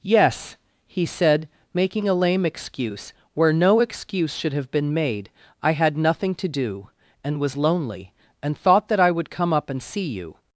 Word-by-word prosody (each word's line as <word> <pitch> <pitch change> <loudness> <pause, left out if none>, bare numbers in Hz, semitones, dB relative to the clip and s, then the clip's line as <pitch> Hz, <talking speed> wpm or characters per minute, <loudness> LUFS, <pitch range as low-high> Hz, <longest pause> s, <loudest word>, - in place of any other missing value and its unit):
"Yes," 215 +2 +3 0.3
he 180 -3 -2
said, 155 -2 +2 0.3
making 190 +3 0
a 190 - +3
lame 180 +1 +2
excuse, 120 - -5 0.2
where 160 0 +4
no 190 +8 +5
excuse 195 -9 -2
should 160 - -3
have 140 -2 -4
been 150 0 0
made, 115 -11 -2 0.3
"I 155 +2 +3
had 155 -1 +2
nothing 160 +5 +1
to 185 - -1
do, 115 - -5 0.3
and 145 +1 -3
was 145 -2 -2
lonely, 140 - -1 0.3
and 145 +1 -3
thought 195 +3 +5
that 215 -3 +1
I 180 -1 +7
would 170 -2 -3
come 175 -2 -1
up 150 -1 0
and 130 -2 -5
see 190 - -5
you." 90 - -9
160 Hz, 180 wpm, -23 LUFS, 140-180 Hz, 0.3 s, I